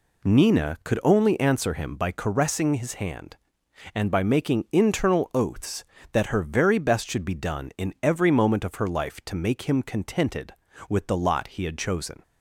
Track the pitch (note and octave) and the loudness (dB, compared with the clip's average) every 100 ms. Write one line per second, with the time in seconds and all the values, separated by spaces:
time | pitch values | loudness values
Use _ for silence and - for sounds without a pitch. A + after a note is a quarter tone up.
0 | _ _ G2 A2+ G#3+ D3 D2 D#2 - B2 | _ _ 4 6 6 4 0 -6 -4 0
1 | C#3 G#3 G#3+ F3+ C#3 C3 F#2+ D#2 C#2 C#2 | 4 4 4 2 0 0 -2 -4 -6 -4
2 | F2+ - G#2+ G#2 D3+ - D#3 C#3 A#2+ - | -4 -2 -2 0 0 0 -2 -2 -6 -8
3 | F#2+ C2+ - - _ _ _ _ - G#2+ | -8 -8 -16 -20 _ _ _ _ -10 -4
4 | G#2 F#2+ F#2+ C#3+ - A#2 - E3+ A3 F#3+ | 0 2 2 0 2 -2 2 2 2 2
5 | F#3+ F3+ - C4 F#2 - - - - - | 2 2 0 -2 -2 -4 -12 -14 -16 -20
6 | - A2+ G#2 A2 D#2 A2 F3+ A3 C3 A#2 | -2 -2 0 -2 0 2 2 2 2 0
7 | - A2+ E2+ E2 E2+ D2 C2+ - F#2+ - | 0 -4 -4 -4 -6 -6 -10 -6 -8 -2
8 | C#3 E3 F3+ C3+ A2 G#2+ F#2+ - G2+ E2+ | -2 2 4 6 4 2 -2 -4 -2 -2
9 | C#2+ - - F#2 F#2 B2+ - C3+ - A2 | -4 -8 -8 -4 -2 -4 0 -2 -2 -6
10 | - - C#3+ D#2 C2 - _ - - G2+ | -4 -2 -2 -4 -12 -20 _ -20 -2 -2
11 | - F#2 F2+ D2+ - - F2 D#2+ - F2 | 0 0 2 0 -4 -8 -6 -6 -4 -4
12 | - - _ _ | -6 -14 _ _